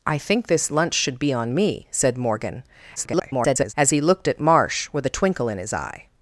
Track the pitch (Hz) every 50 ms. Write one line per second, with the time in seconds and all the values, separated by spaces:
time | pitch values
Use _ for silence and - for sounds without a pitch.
0 | _ 156 156 147 - - 202 226 220 - 170 151 - - 147 151 170 165 - -
1 | - 147 131 123 143 147 131 120 113 117 123 165 214 190 117 - - _ - -
2 | - 131 123 127 123 117 107 110 - 98 - 120 - _ _ - - - - -
3 | - - - 175 - - 135 127 117 143 131 - 139 104 - - 147 - 156 147
4 | 143 170 185 - _ 156 - - 147 156 165 151 - - - - - - - 147
5 | 127 131 - - 196 190 180 - 123 117 104 95 90 107 117 85 67 - - -
6 | - _ _ _